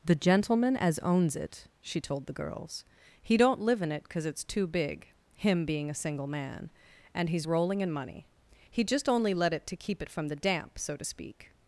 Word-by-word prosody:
"The 175 Hz, -, +5 dB
gentleman 230 Hz, -, +5 dB
as 175 Hz, -10 st, +2 dB
owns 175 Hz, -3 st, +3 dB
it," 155 Hz, -, -9 dB
she 165 Hz, -, -4 dB
told 140 Hz, -1 st, -5 dB
the -, -, -9 dB
girls, -, -, -8 dB, 0.4 s
"he 225 Hz, -, +4 dB
don't 245 Hz, -1 st, +6 dB
live 230 Hz, 0 st, +3 dB
in 165 Hz, -3 st, -1 dB
it 150 Hz, -, -6 dB
'cause 165 Hz, -2 st, -4 dB
it's 155 Hz, -2 st, -4 dB
too 205 Hz, -3 st, -1 dB
big, 165 Hz, -3 st, -3 dB, 0.3 s
him 185 Hz, -5 st, +2 dB
being 150 Hz, -1 st, -2 dB
a 150 Hz, -, -6 dB
single 145 Hz, -2 st, -4 dB
man. 145 Hz, +4 st, -7 dB, 0.4 s
And 175 Hz, -1 st, -1 dB
he's 165 Hz, -2 st, -1 dB
rolling 170 Hz, +4 st, +1 dB
in 185 Hz, -3 st, 0 dB
money; 140 Hz, -4 st, -7 dB, 0.4 s
he 235 Hz, -, +1 dB
just 275 Hz, +4 st, 0 dB
only 230 Hz, -6 st, +4 dB
let 175 Hz, -2 st, +2 dB
it 155 Hz, -, -5 dB
to 185 Hz, -, -6 dB
keep 205 Hz, +3 st, -6 dB
it -, -, -8 dB
from 160 Hz, -3 st, -5 dB
the 150 Hz, -, -4 dB
damp, 180 Hz, +1 st, -1 dB
so 150 Hz, -, -4 dB
to -, -, -13 dB
speak. -, -, -9 dB
170 Hz, 215 wpm, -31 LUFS, 150-200 Hz, 0.4 s, don't